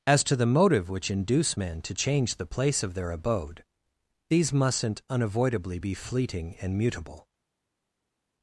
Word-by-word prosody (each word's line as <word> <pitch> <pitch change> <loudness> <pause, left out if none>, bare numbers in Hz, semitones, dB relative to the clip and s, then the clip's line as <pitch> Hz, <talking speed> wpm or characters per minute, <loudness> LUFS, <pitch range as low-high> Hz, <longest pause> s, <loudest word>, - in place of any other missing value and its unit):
As 140 0 +7
to 145 - +3
the 125 -3 +2
motive 125 - +5
which 95 +1 -4
induce 120 - +1
men 85 -5 -5
to 100 - -7
change 120 +1 +1
the - - -7
place 135 +2 0
of 100 -5 -5
their 90 -2 -5
abode, 85 0 -4 0.7
these 165 -4 +4
mustn't 125 -6 +1
unavoidably 115 -6 -1
be 100 0 -5
fleeting 95 -5 -5
and 95 +1 -3
mutable. 85 -9 -4
110 Hz, 150 wpm, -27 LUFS, 95-130 Hz, 0.7 s, As